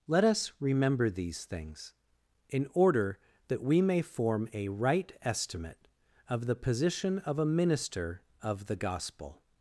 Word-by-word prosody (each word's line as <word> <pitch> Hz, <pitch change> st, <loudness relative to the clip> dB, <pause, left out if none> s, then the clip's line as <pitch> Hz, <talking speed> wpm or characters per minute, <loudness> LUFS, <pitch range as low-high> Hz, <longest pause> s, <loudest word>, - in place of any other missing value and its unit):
Let 170 Hz, +6 st, +5 dB
us 220 Hz, 0 st, +4 dB
remember 135 Hz, -3 st, +3 dB
these 90 Hz, -4 st, -6 dB
things, 80 Hz, -4 st, -11 dB, 0.6 s
in 135 Hz, +1 st, -1 dB
order 115 Hz, -, +4 dB, 0.3 s
that -, -, -1 dB
we 150 Hz, +8 st, +5 dB
may 185 Hz, -2 st, +4 dB
form 115 Hz, -6 st, -1 dB
a 100 Hz, -2 st, -4 dB
right 130 Hz, -, +1 dB
estimate 90 Hz, -9 st, -4 dB, 0.4 s
of 120 Hz, -1 st, -2 dB
the 120 Hz, 0 st, +1 dB
position 170 Hz, -, 0 dB
of 145 Hz, -6 st, -4 dB
a 155 Hz, -, +2 dB
minister 150 Hz, -, 0 dB, 0.2 s
of 100 Hz, -2 st, -5 dB
the 105 Hz, -, -3 dB
Gospel. 90 Hz, -1 st, -6 dB
120 Hz, 145 wpm, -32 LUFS, 100-165 Hz, 0.6 s, Let